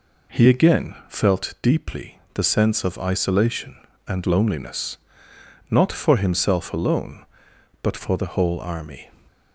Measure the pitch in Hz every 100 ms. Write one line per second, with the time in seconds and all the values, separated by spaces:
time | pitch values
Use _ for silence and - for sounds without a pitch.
0 | _ _ _ - 123 127 165 117 60 -
1 | - - 104 95 - - 117 156 - -
2 | 57 - _ - - - 110 107 92 -
3 | 92 95 - 95 117 - - - - _
4 | - 92 90 87 110 78 58 - - -
5 | _ _ - - - - _ 117 185 -
6 | - 120 95 85 - 90 - 82 104 170
7 | - - - _ _ _ _ _ 110 -
8 | - 92 92 - 90 85 87 85 78 -
9 | - - _ _ _